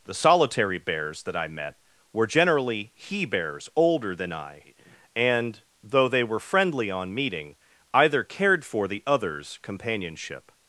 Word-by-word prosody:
The - - -11
solitary - - +4
bears 75 -2 -5
that - - -8
I - - -2
met 80 -1 -9 0.4
were 110 +1 +1
generally 130 -8 +2
he 200 -2 -4
bears - - -4
older 155 - +2
than 90 -2 -6
I, 75 -1 -13 0.4
and, 120 -2 +1 0.2
though 130 +5 +4
they 125 -1 +2
were 110 -2 -3
friendly 175 - +1
on 95 0 -6
meeting, 90 - -4 0.4
either 150 -1 +5
cared 190 -5 +2
for 105 -4 -3
the 100 +1 -7
other's 80 - -2
companionship. 100 -5 -7
115 Hz, 145 wpm, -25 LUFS, 95-140 Hz, 0.4 s, either